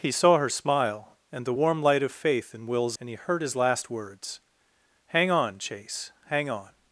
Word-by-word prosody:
He 155 - 0
saw 170 +6 +7
her 145 - 0
smile, 110 -7 0 0.2
and 125 -1 -9
the 125 - -1
warm 155 +5 +2
light 140 -1 +5
of 135 - -2
faith 120 - -1
in 115 0 -13
Will's 120 -1 -1
and 120 -1 -13
he 115 - -9
heard 175 +7 -2
his 140 -4 -2
last 125 -1 +1
words: 100 -4 -9 0.7
"Hang 170 +2 +4
on, 120 - +2
Chase. 100 +2 -7 0.2
Hang 145 -1 0
on!" 100 -6 -7
125 Hz, 200 wpm, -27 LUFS, 115-150 Hz, 0.7 s, saw